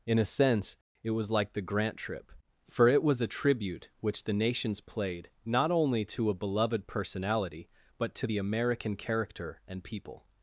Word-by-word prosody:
In 115 -1 +3
a 110 - +4
sense, 115 -3 +3 0.3
it 115 - -2
was 110 -1 -1
like 105 -2 +1
the 105 - -3
Grant 105 +3 -1
trip, - - -9 0.4
for 120 - +6
it 135 +4 +6
was 145 -5 +3
a 115 - +2
tribute 110 - 0
which 105 -1 +1
the 110 - -2
nations 110 -1 +1
played 95 -5 -5 0.2
not 125 +8 +3
only 135 -10 +3
to 110 +2 0
a - - +2
beloved 105 +2 -1
personality, 95 -4 -3 0.3
but - - -3
to - - 0
the 110 -2 0
American 110 +2 -1
character 110 +1 -4
and 95 0 -9
people. 105 +1 -11
110 Hz, 180 wpm, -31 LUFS, 100-115 Hz, 0.4 s, for